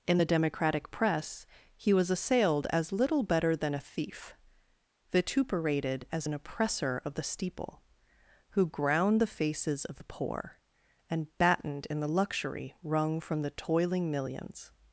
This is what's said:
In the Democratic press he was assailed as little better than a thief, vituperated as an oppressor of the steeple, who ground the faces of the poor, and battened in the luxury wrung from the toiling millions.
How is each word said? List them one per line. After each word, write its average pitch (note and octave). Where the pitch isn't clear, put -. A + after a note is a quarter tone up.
In F3
the E3+
Democratic D#3+
press -
he G3+
was F#3
assailed F3+
as E3
little C4
better E3
than D3+
a C#3+
thief, -
vituperated D#3
as D#3+
an D3+
oppressor C#3+
of C#3
the C#3+
steeple, -
who F#3+
ground E3
the A3
faces D3+
of -
the -
poor, -
and D#3+
battened D3+
in D3+
the D3
luxury D3+
wrung D#3
from D3+
the C#3+
toiling F3
millions. C3+